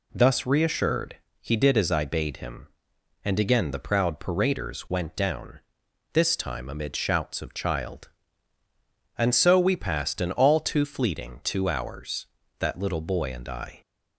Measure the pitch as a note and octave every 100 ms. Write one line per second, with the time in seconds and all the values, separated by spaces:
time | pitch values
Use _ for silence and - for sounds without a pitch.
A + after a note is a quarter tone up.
0 | _ F#2 B2+ - B2+ C#3+ D#3+ - E2 B1
1 | A1 - _ _ - A2+ C3+ A#2+ E2+ D#2+
2 | D2 E2 D2+ - A#1+ A#1 - _ _ _
3 | _ _ - F#2+ G#2 B2 E2 C2+ - G2+
4 | F2+ D#2 - F2 B2 C3 A#1 - - F2+
5 | F2 - G2 C2 - - _ _ _ _
6 | _ D#3+ E3 - - A#1+ B1+ D2 D2 -
7 | - E2+ D2 - C#2+ - F2+ D2 A#1 A#1
8 | - _ _ _ _ _ _ _ _ _
9 | _ - A#2 B2 F3+ F#3 F3+ F#3 - D2+
10 | C#2 - F2 - C3+ D#3 - D3+ D3 -
11 | A#2+ D#2 A#1+ A#1+ - F#2+ F#2+ C#2 A1+ G#1+
12 | - - - _ _ _ D#2+ - G2 E2+
13 | D#2+ F#2 C#2 B1 B1 A#1+ A1 - _ _
14 | _